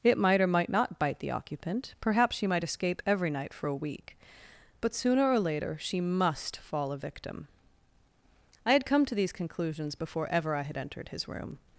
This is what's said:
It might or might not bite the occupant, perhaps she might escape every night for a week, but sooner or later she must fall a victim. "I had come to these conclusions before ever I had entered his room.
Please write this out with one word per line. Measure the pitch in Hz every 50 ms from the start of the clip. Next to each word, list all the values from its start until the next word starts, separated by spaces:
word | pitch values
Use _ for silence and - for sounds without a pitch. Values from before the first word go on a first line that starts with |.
| -
It | 233 240
might | - 202 185 190 190
or | 190
might | 180 175 175 170 -
not | - 208 247 - 165 _
bite | 151 143 - -
the | - 139
occupant, | 127 - - - 151 - - 165 185 247 - - - _
perhaps | - 226 208 226 240 233 -
she | - 208
might | 190 180 170 165
escape | 160 - - - 180 180 - -
every | 202 202 190 180 160
night | 147 139 139 - -
for | - -
a | 147 139
week, | 139 151 151 135 - _ - - _ - - - - - - - - - - _ _
but | - 226 -
sooner | - - 247 254 262 277 262
or | 262 233
later | 190 165 151 151 - - 156 156
she | - - - 180
must | 175 180 180 185 185 170 147 - - - -
fall | - - - - 147 143 139
a | 143
victim. | 135 143 147 - - - - - - 151 - - _ _ - _ _ _ _ _ _ _ _ _ _ _ _ _ _ _ _ - _ _
"I | 226 269
had | 285 262
come | - 277 294 285
to | - 233
these | 202 196 175
conclusions | - - 175 160 - - 170 160 151 160 156 147 147
before | - 160 - - 160 156
ever | - - 170 156 160 151
I | 143 139
had | 147 -
entered | 139 135 147 - - - -
his | - - - -
room. | - - - - - - _ _ _